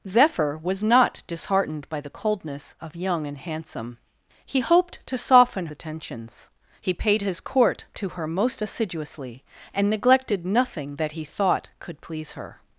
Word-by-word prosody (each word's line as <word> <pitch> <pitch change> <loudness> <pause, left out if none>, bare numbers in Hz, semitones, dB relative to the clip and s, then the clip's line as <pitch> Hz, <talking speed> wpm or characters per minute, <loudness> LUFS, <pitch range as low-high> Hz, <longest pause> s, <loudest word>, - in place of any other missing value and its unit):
Zephyr 190 - +4
was 185 +5 -3
not 240 +3 +5
disheartened 170 -3 -1
by 155 -2 -4
the 145 - -11
coldness 160 -8 -4
of 160 0 -11
Young 170 -3 -2
and 145 0 -8
Handsome. 155 -7 -7 0.5
He 270 - 0
hoped 345 +6 +3
to 255 - -3
soften 245 -7 +6
attentions. 150 -7 -9 0.3
He 185 - -1
paid 210 +3 +2
his 190 -4 -2
court 255 -3 +2
to 195 -3 -5
her 170 -3 -5
most 210 +11 0
assiduously, 155 - -5 0.3
and 200 +1 +2
neglected 215 -2 +3
nothing 185 - 0
that 155 0 -2
he 160 0 -6
thought 190 +5 0
could 170 -4 -12
please 155 -2 -8
her. - - -12
180 Hz, 155 wpm, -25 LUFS, 155-215 Hz, 0.5 s, soften